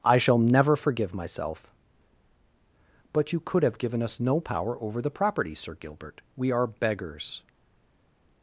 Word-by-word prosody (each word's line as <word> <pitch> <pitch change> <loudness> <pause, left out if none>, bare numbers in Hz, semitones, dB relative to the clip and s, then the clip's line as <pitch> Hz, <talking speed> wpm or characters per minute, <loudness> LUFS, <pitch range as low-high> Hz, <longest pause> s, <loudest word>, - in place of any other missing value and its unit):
I 120 - +7
shall 125 0 +6
never 135 +6 +6
forgive 115 - -2
myself!" 85 -3 -3 1.4
"But 150 +2 +1
you 170 - +1
could 180 +3 0
have 115 - +2
given 120 -1 -3
us 115 -1 -2
no 130 +6 +2
power 120 -8 -4
over 110 +1 -5
the 145 +4 -2
property, 200 - -1
Sir - - -4
Gilbert. 75 -1 -15
We 130 0 -1
are 125 0 +2
beggars." 105 -9 -5
120 Hz, 150 wpm, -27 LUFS, 110-140 Hz, 1.4 s, I